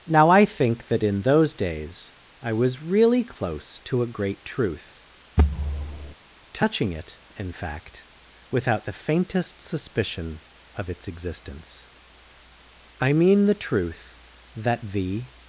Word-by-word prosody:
Now 155 0 +8
I 195 +4 +10
think 130 - -1
that 115 -2 0
in 100 -1 +1
those 150 +5 +5
days 80 - -6 0.3
I 115 - -3
was 125 +5 0
really 230 +8 +5
close 90 - -8
to 125 - 0
a 120 - 0
great 100 -4 -5
truth, - - -5 1.5
touching - - 0
it, 80 -1 -12 0.2
in 90 - -8
fact, - - -11 0.4
without - - 0
the - - -6
faintest 180 +2 -2
suspicion 80 -2 -4 0.3
of 100 -3 -7
its 90 +2 -9
existence. 90 -2 -11 1.1
I 130 +2 +3
mean 190 +6 +6
the 205 - +5
truth 90 - -4 0.4
that 120 +2 -1
the 105 +2 -5
120 Hz, 125 wpm, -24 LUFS, 95-160 Hz, 1.5 s, I